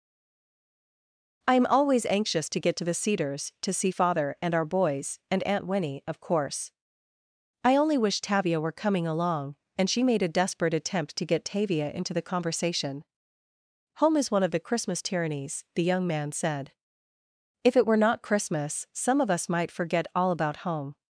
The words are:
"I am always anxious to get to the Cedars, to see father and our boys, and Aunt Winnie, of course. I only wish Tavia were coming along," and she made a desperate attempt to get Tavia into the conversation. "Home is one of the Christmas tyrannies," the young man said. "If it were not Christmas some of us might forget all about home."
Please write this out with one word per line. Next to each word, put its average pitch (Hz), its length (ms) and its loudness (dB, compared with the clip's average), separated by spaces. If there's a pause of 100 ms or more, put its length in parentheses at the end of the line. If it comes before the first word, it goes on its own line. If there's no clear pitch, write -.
(1500)
"I 254 80 6
am 247 100 6
always 269 400 4
anxious 196 440 0
to 180 100 -2
get 175 160 2
to - 80 -6
the 170 100 0
Cedars, 156 580 -2 (100)
to 190 120 -2
see - 160 0
father 175 540 0
and 175 120 0
our 160 120 2
boys, 156 540 -2 (120)
and 190 120 0
Aunt 196 220 -2
Winnie, 170 400 -4
of 160 140 -8
course. - 520 -2 (920)
I 262 140 4
only 302 200 2
wish 214 220 0
Tavia 185 400 0
were 160 140 -4
coming 185 340 0
along," 156 480 -2 (220)
and 190 120 2
she 240 140 0
made 233 180 2
a 185 60 0
desperate 170 460 0
attempt 160 420 -2
to 170 100 -4
get 156 200 0
Tavia 185 460 -2
into 175 220 -6
the 170 80 -2
conversation. 165 840 -4 (920)
"Home 311 220 4
is 269 120 0
one 196 140 4
of 170 80 0
the 165 80 0
Christmas 208 420 -4
tyrannies," 151 600 -4 (120)
the 170 80 0
young 180 220 2
man 151 260 -2
said. 143 400 -4 (920)
"If 247 140 6
it 240 80 6
were 220 120 4
not 214 240 4
Christmas 160 680 -2
some 277 300 0
of 220 80 2
us 175 180 0
might 170 240 0
forget 170 420 -2
all 185 180 2
about 151 260 -2
home." 151 380 -4 (180)